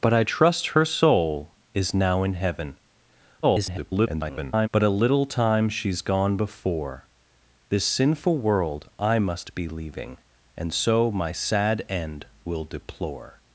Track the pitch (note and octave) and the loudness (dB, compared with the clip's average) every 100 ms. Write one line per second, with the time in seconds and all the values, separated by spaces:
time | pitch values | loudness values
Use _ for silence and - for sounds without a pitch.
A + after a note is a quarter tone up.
0 | A#2 A#2 A2 - E3 E3+ - D#3 D#3 - | 4 4 2 4 4 4 0 0 2 2
1 | D#3+ G#2+ D#2+ D2+ D2 _ _ G2+ F#2 G2 | 4 4 2 -4 -8 _ _ -4 0 2
2 | F#2 F#2 G2 F#2 F#2 D#2 D2 C#2 _ _ | 2 2 0 0 -2 -2 -10 -10 _ _
3 | _ _ _ _ D3 G2 F#2 F2+ - F#2+ | _ _ _ _ 2 2 0 -6 -4 0
4 | A2+ D#2+ D#2 C#2 C2+ A2 A2 G2+ G#2 G2 | 0 0 -4 -6 -2 -2 2 2 2 2
5 | A#2+ C#3 C#3 B2+ A2+ A2 A2 - G2 F2+ | 2 2 0 0 2 2 0 -2 -4 -4
6 | - F#2+ G2 G2 G#2+ - F#2+ E2 C#2 C2 | -2 0 0 0 -2 -4 -4 -4 -6 -10
7 | _ _ _ _ _ _ _ G2+ - - | _ _ _ _ _ _ _ -2 -2 2
8 | C3+ D#3 F3+ D#3 G#2+ G2+ E2 D2+ - - | 2 2 0 0 2 2 0 -4 -12 -4
9 | G#2 A2+ G2 F2 - - E2 D#2+ D#2 - | 0 2 0 -4 -8 -6 -6 -6 -8 -10
10 | A#2 C3 _ _ _ - E2+ - - A2+ | -12 -14 _ _ _ -8 -6 -2 2 2
11 | A#2 G2+ E2 E2+ - G#2 G#2 A2 - F#2+ | 2 0 -2 -4 -2 0 2 0 -2 -4
12 | D#2+ D2+ - _ F2 E2 D#2 D2+ - - | -4 -10 -14 _ -6 -6 -6 -10 -12 -8
13 | E2 C#2 A1 - _ | -8 -8 -14 -20 _